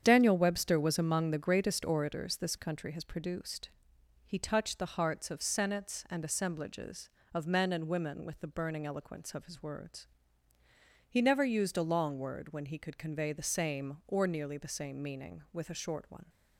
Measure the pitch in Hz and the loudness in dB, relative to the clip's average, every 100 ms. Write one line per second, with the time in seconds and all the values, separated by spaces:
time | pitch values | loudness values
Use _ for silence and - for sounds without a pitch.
0 | - 247 233 185 175 170 - 165 156 156 | 10 10 10 8 6 4 2 4 4 2
1 | 165 160 160 151 147 185 196 - - 156 | 2 2 2 0 2 2 2 -2 0 0
2 | 147 - 175 - 170 - - 151 - 156 | 0 -4 -6 -4 -4 -4 -6 -6 -8 -10
3 | - 170 180 180 - - - - _ - | -8 -6 -6 -6 -8 -10 -12 -20 _ -20
4 | _ _ - 190 - 220 214 - 180 - | _ _ -6 -6 2 2 2 -6 -4 0
5 | 165 151 - 143 - - 196 202 196 - | 0 0 -6 -4 -2 0 0 -2 -4 -10
6 | - 170 156 - 190 156 147 - - - | -6 -6 -4 -2 -2 -2 -8 -8 -10 -12
7 | - _ _ 175 156 185 185 175 160 175 | -16 _ _ -4 2 4 4 2 0 0
8 | 156 151 160 151 160 160 165 156 147 147 | 0 -4 -10 -8 -8 -4 -2 -2 -4 -6
9 | - - - 147 160 170 151 143 165 - | -10 -12 -10 -10 -10 -12 -10 -8 -12 -16
10 | - _ _ _ _ _ _ _ - _ | -20 _ _ _ _ _ _ _ -20 _
11 | _ 247 247 277 269 220 196 - 165 170 | _ 4 6 6 4 2 2 0 2 2
12 | 151 139 135 - 151 151 143 151 - 147 | 2 -2 -6 -8 -8 -8 -8 -8 -10 -8
13 | 160 151 151 151 - - 160 139 139 147 | -6 -2 -4 -2 -2 0 0 -2 -6 -10
14 | - 196 185 165 143 143 151 - 143 135 | -2 2 2 0 -4 -6 -8 -8 -8 -6
15 | 143 135 135 151 147 170 156 170 - 156 | -6 -8 -10 -14 -10 -8 -6 -6 -4 -6
16 | - - - _ _ | -8 -18 -18 _ _